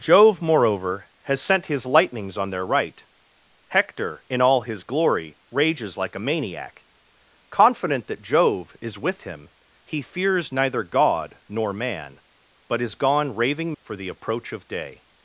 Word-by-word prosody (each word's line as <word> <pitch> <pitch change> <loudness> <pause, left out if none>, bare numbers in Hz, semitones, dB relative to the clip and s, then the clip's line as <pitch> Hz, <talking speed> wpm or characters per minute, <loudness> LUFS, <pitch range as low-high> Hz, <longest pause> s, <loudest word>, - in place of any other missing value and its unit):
Jove, 210 -2 +8
moreover, 100 - +2 0.2
has 135 -1 0
sent 190 +5 +2
his 140 -5 -2
lightnings 120 - +2
on 100 0 -3
their 95 0 -3
right; - - -1 0.6
Hector, - - 0
in 125 -1 -1
all 130 0 +6
his 110 -5 -8
glory, 120 - 0 0.2
rages 140 - 0
like - - -4
a - - -6
maniac; - - -4 0.6
confident - - +4
that - - -7
Jove 90 -3 +2
is 110 -3 -8
with 185 - -3
him 75 -4 -12 0.3
he 155 - -5
fears 180 +1 -1
neither 135 -3 +1
god 85 - +1
nor 105 -1 -2
man, 100 - -6 0.5
but 120 - 0
is 120 -3 -3
gone 140 -1 +1
raving 145 +8 0
for 110 - -10
the 95 -2 -8
approach 115 +5 -6
of - - -10
day. - - -8
125 Hz, 155 wpm, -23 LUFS, 100-150 Hz, 0.6 s, Jove